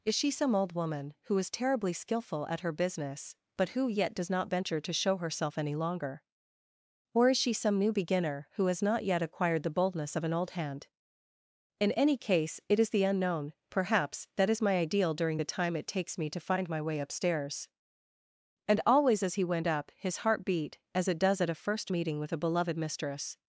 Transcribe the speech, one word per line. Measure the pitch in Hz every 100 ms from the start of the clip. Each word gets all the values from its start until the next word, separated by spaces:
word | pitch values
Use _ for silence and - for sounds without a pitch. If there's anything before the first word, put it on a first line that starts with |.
Is | -
she | 214 285
some | - 285
old | 202 190
woman, | 170 165 151 143 -
who | - 196
is | 185
terribly | - 254 262 190
skillful | 170 - 226 - 156 147
at | 165
her | 170
business, | 156 180 - 143 139 - - _
but | - 185
who | 247 262
yet | 208 175
does | - 175
not | 185 -
venture | 185 190 160
to | 165
show | 160 196 190
herself | 170 - 151 156
any | 151
longer? | 147 165 180 143 135 _ _ _ _ _ _ _ _ _
Or | 233 247
is | 262
she | 247
some | 220 214 202
new | 208
beginner, | 214 170 185 165 143 -
who | -
has | 185 180
not | 202 226
yet | 190 175
acquired | 165 - 175 160
the | 160
boldness | 156 185 175 147
of | 156
an | 160
old | 165 180
hand? | 185 151 139 - _ _ _ _ _ _ _ _ _
In | 208
any | - 285 269
case, | - 175 160 - _
it | 208
is | 226
the | 202
unknown, | 190 196 185 165 147 - _
perhaps, | - 185 214 147 - - -
that | 190
is | 220
my | 208 185
ideal | 165 202 175
during | 151 165 156
the |
time | 151 - 175 160
it | -
takes | 196 170 -
me | 156
to | 165
find | - 185 175
my | 156
way | 156 151
upstairs;" | 143 - 180 160 143 - - _ _ _ _ _ _ _ _ _ -
and | 208 -
always | 269 285 214
as | 185
he | -
went | 180 170 165
up, | 156 - _
his | 190 -
heart | 220 220 185
beat, | 175 147 - _
as | 185 180
it | 165
does | 190 196
at | 170
a | 165
first | - 214 -
meeting | 175 165 151
with | 151
a | 151
beloved | 165 170 170 160
mistress. | 156 - 147 143 - - _